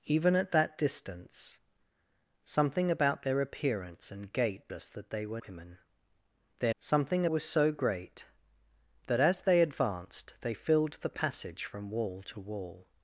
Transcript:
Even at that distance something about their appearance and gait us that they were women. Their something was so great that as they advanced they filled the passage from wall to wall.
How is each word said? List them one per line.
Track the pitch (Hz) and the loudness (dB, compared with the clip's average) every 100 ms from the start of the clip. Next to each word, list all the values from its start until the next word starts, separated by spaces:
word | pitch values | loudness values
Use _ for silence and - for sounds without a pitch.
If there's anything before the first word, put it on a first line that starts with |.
Even | - 156 170 | 2 4 4
at | 180 190 | 4 4
that | 160 156 - | 2 2 0
distance | 143 - - 87 - - - - _ _ _ _ _ _ _ _ | 0 0 -8 -10 -10 -10 -10 -12 _ _ _ _ _ _ _ _
something | - - 147 160 180 | -4 2 2 2 0
about | 165 143 156 | 2 2 2
their | 135 135 | 0 0
appearance | 139 - 143 104 90 85 - | 0 -2 -2 -2 -4 -12 -12
and | 101 101 | -10 -6
gait | - 117 95 _ | 0 0 -2 _
us | 87 - | -12 -10
that | 110 - | -12 -8
they | 107 107 | -6 -6
were | 113 - | -8 -10
women. | 90 87 90 _ _ _ _ _ _ _ _ | -14 -14 -18 _ _ _ _ _ _ _ _
Their | 117 113 | -2 -2
something | - 151 139 180 175 | 0 0 2 2 2
was | 160 | 0
so | - 160 156 | 0 2 2
great | 147 123 92 90 - - _ _ _ _ _ _ _ - | 2 0 0 -8 -16 -20 _ _ _ _ _ _ _ -2
that | 120 | 4
as | 156 185 | 4 4
they | - 175 | 4 6
advanced | 160 - 117 90 92 - - - | 4 2 0 0 -8 -12 -12 -6
they | 120 | -6
filled | 110 - 156 156 - | -4 4 4 4 -2
the | 151 | -8
passage | - 147 - 92 80 - | -4 -4 -4 -10 -10 -10
from | 101 101 | -8 -4
wall | 110 107 92 95 | -2 -2 -4 -10
to | 107 | -12
wall. | 98 104 90 90 - _ | -8 -6 -8 -12 -20 _